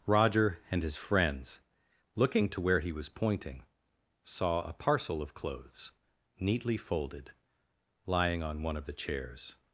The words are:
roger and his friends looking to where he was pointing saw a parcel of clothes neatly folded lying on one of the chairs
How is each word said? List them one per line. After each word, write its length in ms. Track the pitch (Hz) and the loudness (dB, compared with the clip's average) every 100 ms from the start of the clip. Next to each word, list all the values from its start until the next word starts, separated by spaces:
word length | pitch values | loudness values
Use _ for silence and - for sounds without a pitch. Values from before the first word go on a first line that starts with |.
| - | 6
roger 500 | 104 110 107 107 87 - | 6 6 6 2 0 -4
and 100 | 92 | -2
his 140 | 80 | -2
friends 640 | 76 - 98 82 69 65 - _ _ _ _ _ | -6 2 4 4 0 -10 -14 _ _ _ _ _
looking 340 | - 127 117 101 | 0 2 4 0
to 120 | - | 0
where 180 | 90 90 | 2 2
he 120 | 82 | 2
was 160 | 78 76 | -6 -10
pointing 580 | - 110 101 - 67 - _ _ _ _ _ | -2 0 0 -4 -14 -18 _ _ _ _ _
saw 400 | - - 90 85 | -16 -2 0 0
a 100 | 85 | -2
parcel 500 | - - 147 - 80 | -2 0 2 0 -4
of 120 | 76 | -4
clothes 580 | - 80 67 - - - _ _ _ _ _ | -6 -6 -6 -12 -14 -16 _ _ _ _ _
neatly 380 | 95 120 120 113 | 0 0 0 -4
folded 540 | - 85 69 71 67 - _ _ _ _ _ _ - | -2 -2 -2 -8 -16 -20 _ _ _ _ _ _ -2
lying 360 | 90 87 85 | 2 2 0
on 200 | 78 78 | -4 -2
one 160 | 80 76 | -4 -4
of 80 | 71 | -6
the 80 | |
chairs 600 | 73 - 69 64 62 - - _ | -8 -6 -6 -6 -10 -14 -14 _